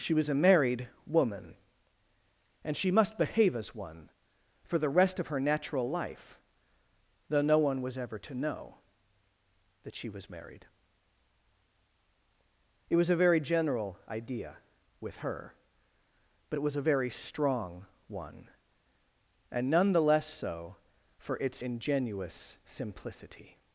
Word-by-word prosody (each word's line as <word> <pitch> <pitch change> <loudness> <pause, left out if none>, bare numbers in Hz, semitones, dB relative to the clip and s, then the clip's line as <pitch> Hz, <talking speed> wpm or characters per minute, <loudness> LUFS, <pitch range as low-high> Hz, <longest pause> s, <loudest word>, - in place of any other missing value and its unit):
She 165 - 0
was 155 -1 +2
a 140 +2 +1
married 130 -10 +6 0.2
woman, 115 - 0 1.1
and 150 - -3
she 190 - +1
must 220 +2 +3
behave 215 - +3
as 115 +1 -7
one, 80 -7 -12 0.5
for 170 - -1
the 150 -1 +1
rest 185 +5 +4
of 175 - -3
her 145 -3 -2
natural 145 -2 0
life, 175 +6 -6 0.9
though 145 0 +3
no 155 +1 +5
one 135 -4 +1
was 130 0 -5
ever 120 -3 -6
to 140 - -13
know 145 +4 -5 1.0
that - - -12
she - - -7
was - - -12
married. - - -15 2.2
It - - +3
was 175 +1 +4
a 175 0 +3
very 175 -2 +7
general 140 - -1
idea, 115 +2 -7 0.4
with - - -10
her, - - -7 1.0
but 150 - -3
it 145 - -3
was 145 -1 -1
a 145 +2 +2
very 130 -3 +1
strong 115 - -3 0.2
one, - - -12 1.0
and 125 +2 -2
none 175 +6 +5
the 170 -3 +5
less 155 0 +3
so 85 - -8 0.4
for - - -5
its 130 -2 -3
ingenuous 120 - -4
simplicity. - - -11
145 Hz, 135 wpm, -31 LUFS, 120-160 Hz, 2.2 s, very